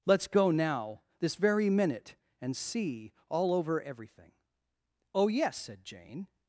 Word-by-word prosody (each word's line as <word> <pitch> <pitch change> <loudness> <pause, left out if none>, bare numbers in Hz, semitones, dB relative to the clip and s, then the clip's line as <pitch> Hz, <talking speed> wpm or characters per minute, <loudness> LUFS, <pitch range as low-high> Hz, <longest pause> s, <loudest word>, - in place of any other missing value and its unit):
Let's 195 0 +4
go 195 -3 +5
now, 150 -10 -1 0.2
this 170 -3 -1
very 210 +2 +3
minute, 195 -4 0 0.3
and 130 +1 -5
see 120 - -5 0.2
all 180 +3 +1
over 165 -3 0
everything."" 115 -6 -15 0.8
Oh 195 +1 +5
yes!" 250 +9 0
said 100 -5 -11
Jane. 105 - -13
165 Hz, 140 wpm, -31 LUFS, 120-195 Hz, 0.8 s, go